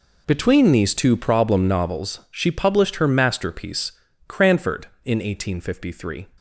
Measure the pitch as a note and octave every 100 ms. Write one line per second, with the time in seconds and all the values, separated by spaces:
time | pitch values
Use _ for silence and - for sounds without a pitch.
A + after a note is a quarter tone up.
0 | _ _ - D3 - C#4+ A#3+ B2 G2+ -
1 | C3 A#2 - A2+ A2 G2 F#2 F#2 F2 D#2+
2 | G2 - _ - F3 D#3+ G3 G3+ F#3+ -
3 | D3+ C3+ B2+ - F2+ - F2+ - - _
4 | _ _ _ - F#3+ F3+ - - - _
5 | - A2+ G2+ F#2+ - F2+ - F2+ F2+ -
6 | F2 C#2+ - _